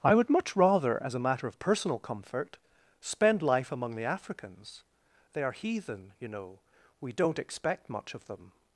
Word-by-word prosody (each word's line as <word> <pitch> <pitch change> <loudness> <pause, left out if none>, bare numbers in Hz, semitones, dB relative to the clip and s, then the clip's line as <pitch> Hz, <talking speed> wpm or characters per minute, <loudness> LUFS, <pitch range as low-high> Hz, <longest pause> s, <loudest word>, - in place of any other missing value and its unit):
I 205 - +8
would 240 +4 +5
much 345 -2 +3
rather, 185 -9 +5
as 135 -2 -5
a 130 - -2
matter 130 0 0
of - - -12
personal 205 +2 +1
comfort, - - -7 0.4
spend 215 -1 +3
life 130 -4 +2
among 120 -2 -5
the 110 - -6
Africans. 105 - -7 0.5
They 150 - -3
are 130 - 0
heathen, 185 - -7
you 125 - -9
know 95 -3 -12 0.4
we 130 - -7
don't 165 +3 +1
expect - - -4
much - - -8
of - - -15
them." - - -14
130 Hz, 180 wpm, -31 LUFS, -, 0.5 s, I